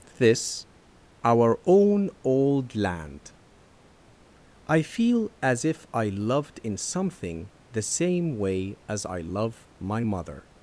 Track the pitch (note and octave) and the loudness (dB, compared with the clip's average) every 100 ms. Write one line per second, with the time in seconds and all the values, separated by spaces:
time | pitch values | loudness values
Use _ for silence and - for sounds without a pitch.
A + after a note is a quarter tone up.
0 | - - A#2+ B2 - - - - - - | -20 4 4 4 -2 -10 -14 -20 -20 -20
1 | - - A#2 A#2 A#2 A2+ - F#3+ G3+ G3+ | -20 -4 2 4 4 2 4 6 6 2
2 | G3 - B2+ C3 C#3 C#3 B2 G#2+ G2 E2+ | 0 -2 0 2 4 2 -2 -2 -2 -2
3 | D2+ C#2+ - - - - _ _ - - | -8 -14 -20 -20 -20 -20 _ _ -20 -20
4 | - - - - - - - D#3+ D#3 - | -20 -20 -20 -20 -20 -20 0 0 0 0
5 | A#3 A#3+ A3 - C3+ B2 D#3+ D#3 - A#2 | 2 2 -2 -2 0 0 -2 -4 -6 -4
6 | A2 G2 G#2+ C#3 D3 - A2+ F#2+ - F3+ | -2 -2 0 -2 -2 -10 -8 -6 -4 -4
7 | F#3+ - F2+ E2 F2+ - - A2 G#2 - | -4 -6 -10 -10 -12 -18 -8 -6 -4 -2
8 | F3 F3+ E3+ A#2 G2 F#2+ F#2+ - - G#2 | 0 0 -2 -2 -2 -2 -4 -8 -8 -8
9 | - F2+ E2 F#2+ A2+ A2+ - - F#2 A2 | -6 -8 -6 -4 -4 -6 -20 -10 -4 -2
10 | A2+ F#2+ E2 C#2+ - - | -2 -4 -6 -14 -18 -20